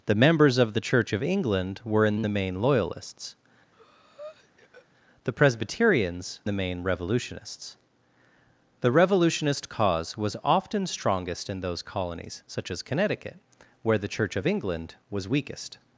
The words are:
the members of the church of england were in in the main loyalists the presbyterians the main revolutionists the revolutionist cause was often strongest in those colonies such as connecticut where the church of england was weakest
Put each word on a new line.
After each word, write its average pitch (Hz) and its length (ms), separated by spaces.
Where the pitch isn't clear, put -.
the 107 80
members 143 420
of 113 160
the 113 80
church - 320
of 101 80
england 110 640
were 107 220
in 104 100
in 107 100
the 107 60
main 95 340
loyalists - 720
the 123 80
presbyterians 113 1120
the 104 80
main 92 280
revolutionists 90 960
the 123 120
revolutionist 170 760
cause 85 480
was 107 300
often 190 420
strongest 90 600
in 95 100
those 90 220
colonies 87 680
such - 240
as 90 100
connecticut 160 540
where 110 160
the 98 100
church 104 300
of 95 100
england 92 480
was 98 180
weakest - 500